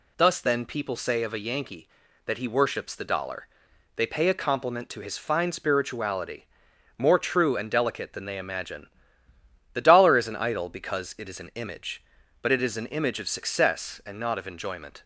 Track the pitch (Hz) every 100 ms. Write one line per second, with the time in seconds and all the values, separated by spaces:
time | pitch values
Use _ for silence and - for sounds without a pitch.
0 | _ - 180 - 127 120 120 151 139 123
1 | - 117 113 107 107 135 135 87 _ _
2 | _ _ - 110 123 120 139 - - -
3 | 92 85 67 50 - _ _ _ _ -
4 | 113 - 175 185 - 135 127 120 - -
5 | 98 - - 156 175 - 143 139 135 120
6 | 107 95 85 76 _ _ _ _ _ -
7 | 135 175 - 180 160 113 107 120 120 -
8 | 98 101 98 98 95 92 87 78 - _
9 | _ _ _ - - _ _ 120 135 180
10 | 185 127 110 110 117 101 90 92 - 95
11 | 92 - 95 - 87 - 110 80 - -
12 | _ _ _ _ 120 131 123 110 113 151
13 | 143 - 101 - - - 143 80 - -
14 | - 101 117 104 95 85 101 87 73 -